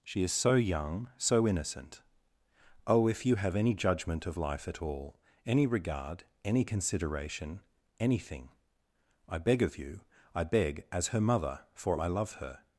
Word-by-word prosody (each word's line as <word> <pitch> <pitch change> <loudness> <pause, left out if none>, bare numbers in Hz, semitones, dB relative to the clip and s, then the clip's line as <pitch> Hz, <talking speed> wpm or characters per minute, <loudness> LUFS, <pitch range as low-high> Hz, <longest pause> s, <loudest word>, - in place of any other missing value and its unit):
She 95 - -2
is 90 - 0
so 125 +1 +5
young, 95 - 0
so 115 -3 +4
innocent. 85 -8 -3 0.9
Oh, 115 +1 +6
if 110 +2 -1
you 125 -1 +5
have 100 -3 -2
any 115 +3 +3
judgment 90 -4 -1
of 90 -2 -6
life 75 -3 -4
at - - -8
all, 70 -3 -7 0.3
any 140 +5 +5
regard, 85 - -4 0.2
any 120 +5 +3
consideration, 80 -4 -3 0.4
anything, 105 - -1 0.8
I 80 - -5
beg 120 +7 +3
of - - +1
you; - - -11 0.3
I 85 - -1
beg 85 -4 +1
as 90 -2 0
her 115 - 0
mother, 115 +2 +1
for - - -1
I 80 - -1
love 105 +4 -2
her. - - -12
95 Hz, 160 wpm, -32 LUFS, 80-115 Hz, 0.9 s, Oh